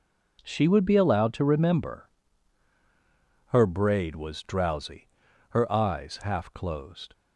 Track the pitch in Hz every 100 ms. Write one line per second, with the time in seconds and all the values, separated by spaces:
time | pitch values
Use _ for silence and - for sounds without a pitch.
0 | _ _ _ _ - - 156 208 190 202
1 | 175 104 113 - 143 151 170 175 62 58
2 | - _ _ _ _ _ _ _ _ _
3 | _ _ _ _ _ 127 107 87 104 104
4 | 82 78 78 76 - 95 87 76 - 73
5 | _ _ _ _ _ 117 117 107 107 76
6 | 78 - 101 92 - - 90 76 67 85
7 | - _ _